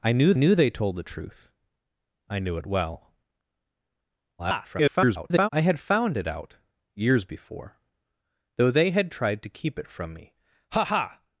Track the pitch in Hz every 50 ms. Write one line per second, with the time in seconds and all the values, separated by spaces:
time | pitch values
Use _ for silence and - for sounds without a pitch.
0 | - 113 117 123 139 180 196 131 139 170 208 175 151 120 - - 110 101 90 90
1 | 85 - - - - - - _ _ _ _ _ _ _ _ _ _ _ _ _
2 | _ _ _ _ _ _ 107 98 95 90 85 82 - 98 98 95 85 80 82 -
3 | _ _ _ _ _ _ _ _ _ _ _ _ _ _ _ _ _ _ _ _
4 | _ _ _ _ _ _ _ - 87 90 95 98 - - - 180 151 143 _ 190
5 | 185 123 98 82 - - 170 175 196 220 - 156 156 185 175 143 - - 196 220
6 | 240 220 151 104 85 80 78 78 82 _ - _ _ _ _ _ _ _ _ 101
7 | 107 123 131 117 98 - - - - _ - - - - _ _ _ _ _ _
8 | _ _ _ _ _ _ _ _ _ _ _ - 123 127 120 151 170 190 170 202
9 | 196 170 - - 123 107 107 107 - 110 - - - 156 - - - - - -
10 | 87 82 80 78 - _ _ _ _ _ _ _ _ _ - 220 202 - 208 190
11 | 127 - - _ _ _ _ _